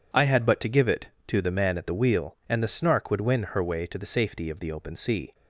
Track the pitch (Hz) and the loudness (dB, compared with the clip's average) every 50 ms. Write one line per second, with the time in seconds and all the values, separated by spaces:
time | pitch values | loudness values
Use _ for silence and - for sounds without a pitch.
0 | _ _ - 135 143 139 135 123 117 117 110 - - 110 120 139 127 113 - - | _ _ 0 2 2 4 4 4 4 4 2 2 0 2 2 4 4 4 0 -2
1 | - - _ _ _ - - 101 90 90 90 98 98 92 90 87 - - 87 98 | -4 -18 _ _ _ -2 -2 0 0 0 0 2 0 0 0 -2 -4 -4 -2 0
2 | 123 127 110 87 73 76 - _ _ - 120 113 113 107 - - 165 170 147 107 | 2 2 2 0 -2 -4 -14 _ _ -4 -2 -2 0 -2 -2 0 2 2 2 2
3 | - - 107 101 104 120 131 120 101 - - 101 87 87 85 82 87 - - 95 | 2 0 -2 0 2 0 0 0 -2 -2 -2 -2 -2 0 -2 -2 -4 -6 -6 -8
4 | - - - 123 117 101 - - 82 80 78 - 87 80 78 78 - 78 82 - | -6 -2 0 0 0 0 -2 -6 -6 -6 -6 -6 -6 -6 -6 -6 -8 -10 -10 -6
5 | - - 117 92 67 - _ _ _ | -2 -2 -2 -2 -4 -8 _ _ _